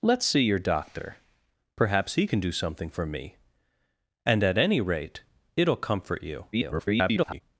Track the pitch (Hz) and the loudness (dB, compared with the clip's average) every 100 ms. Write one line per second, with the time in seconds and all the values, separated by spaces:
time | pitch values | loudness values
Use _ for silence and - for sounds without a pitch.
0 | 107 247 - 151 117 98 90 78 - - | 2 0 2 2 4 2 2 -2 -2 -12
1 | - - _ _ _ _ _ - 107 98 | -14 -16 _ _ _ _ _ 0 2 2
2 | - - 202 104 90 - 85 80 82 - | 0 -2 0 0 0 -2 -6 -6 -8 -4
3 | 80 73 67 _ _ _ _ _ _ _ | -4 -6 -10 _ _ _ _ _ _ _
4 | _ _ - 110 98 92 175 180 92 82 | _ _ 0 2 4 2 2 0 0 -4
5 | 76 - _ _ _ - 170 123 - 101 | -6 -14 _ _ _ 0 0 0 -2 -2
6 | - 85 78 71 - 113 127 82 - 110 | -2 -6 -6 -10 -4 -4 -2 -4 0 2
7 | 92 185 - - _ | 2 2 0 -4 _